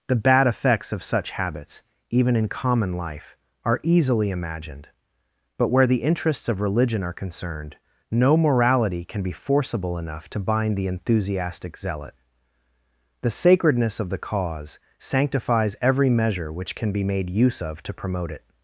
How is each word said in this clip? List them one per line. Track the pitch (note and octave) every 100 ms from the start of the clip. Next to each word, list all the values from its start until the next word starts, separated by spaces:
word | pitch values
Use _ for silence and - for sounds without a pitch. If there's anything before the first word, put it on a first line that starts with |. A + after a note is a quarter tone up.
| -
The |
bad | B2+ C3 C3 C3
effects | - C3+ A2+ -
of | G2+
such | - G#2+ -
habits, | - F#2 D#2 D2 - _ _ _
even | B2 B2
in | A#2+ G#2+
common | - C3 B2 G2
life, | F2+ E2+ D2+ - _ _ _
are | A#2+ A#2+
easily | D#3+ F3 C3+ A#2 G#2
imagined; | F2+ E2+ D#2+ D#2 C#2 C#2+ _ _ _ _ _ _ -
but | A#2+
where | C3
the | B2+ B2+
interests | B2 F3 D#3+ C#3+ -
of | G2
religion | G2+ G#2+ B2+ A2
are | F2
concerned, | - F#2+ - F2 D#2 D2+ - _ _ _
no | A#2 B2+
morality | D#3+ D#3 B2+ A#2+ C3 G#2+ F2
can | E2+ G#2
be | F#2
forcible | - - C#3 C#3 A2 F2+ F2
enough | E2 D#2 -
to | G#2
bind | F#2+ A2 A2
the | G2 F#2+
enthusiastic | F#2 - A2+ G2 F#2+ F2+ - F2 -
zealot. | F#2+ D#2 C#2+ _ _ _ _ _ _ _ _ _ _ _
The | A#2+
sacredness | - F3 F3+ E3 B2 A#2 -
of | F#2+
the | F#2
cause | - G#2 F2 D#2 D2+ - _ _
sanctifies | - C3+ C#3 B2+ - A#2 A2 -
every | B2 C3+ C3+
measure | A#2 A2+ F2+ D#2
which | E2 F#2
can | - A2
be | G2+
made | G2 G2 F2+
use | F#2+ B2 -
of | E2 D#2
to | -
promote | - F#2+ F2+ E2+
it. | D#2 _ _